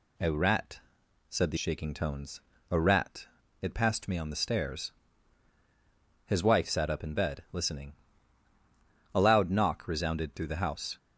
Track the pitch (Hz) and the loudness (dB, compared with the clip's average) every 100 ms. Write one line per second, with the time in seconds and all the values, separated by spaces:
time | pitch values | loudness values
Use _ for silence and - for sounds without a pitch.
0 | _ _ 85 76 92 110 - - _ _ | _ _ 0 2 2 2 -2 -20 _ _
1 | _ _ _ - 85 78 - 78 78 71 | _ _ _ -2 -2 0 -4 -4 -4 -4
2 | 78 71 71 - _ _ _ 85 82 98 | -4 -4 -10 -14 _ _ _ 2 4 4
3 | - - - _ _ _ 92 - 113 113 | 0 -14 -20 _ _ _ -6 0 0 0
4 | - 87 78 76 - 113 69 65 - _ | -4 -4 -4 -6 -2 -2 -2 -6 -12 _
5 | _ _ _ _ _ _ _ _ _ _ | _ _ _ _ _ _ _ _ _ _
6 | _ _ _ 95 101 104 - - 76 76 | _ _ _ 0 4 4 2 -2 -2 -2
7 | 78 78 90 71 - 90 - 73 71 - | -4 -2 -2 -2 -8 -6 -4 -6 -12 -16
8 | _ _ _ _ _ _ _ _ _ _ | _ _ _ _ _ _ _ _ _ _
9 | _ 101 101 110 87 98 95 76 - 80 | _ 4 6 6 6 2 2 0 -6 -2
10 | 85 80 78 - 78 78 90 - - - | -2 -2 -4 -6 -6 -2 -4 -4 -10 -12
11 | _ | _